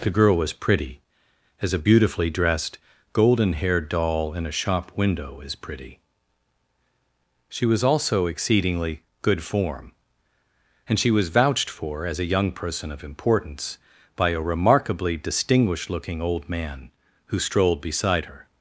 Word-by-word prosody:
The - - 0
girl 105 0 +5
was 80 -3 -1
pretty, - - -1 0.6
as 95 -1 -2
a 90 -5 -2
beautifully 105 -6 +4
dressed, 85 -1 0 0.3
golden 110 -3 +4
haired 85 -1 -1
doll 80 -2 -1
in 85 -2 -5
a - - -6
shop 90 +3 -2
window 85 -10 -2
is - - -7
pretty. 65 -1 -13 1.5
She - - -3
was 115 0 +2
also 130 - +2
exceedingly 85 -3 0 0.2
"good - - +1
form," 90 -10 -4 1.0
and 110 -3 +1
she 120 - +3
was 105 -4 +3
vouched 125 - +3
for 75 +2 -7
as 85 +1 -4
a 90 0 -3
young 95 -1 +1
person 85 -4 -6
of - - -13
importance 75 -1 -2 0.4
by 90 - +2
a 85 -1 -2
remarkably 85 0 +2
distinguished 110 +3 +1
looking 85 -3 -6
old 85 0 -3
man 75 -8 -7 0.3
who - - -3
strolled 90 -6 +2
beside 75 -1 0
her. - - -20
85 Hz, 145 wpm, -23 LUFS, 80-100 Hz, 1.5 s, girl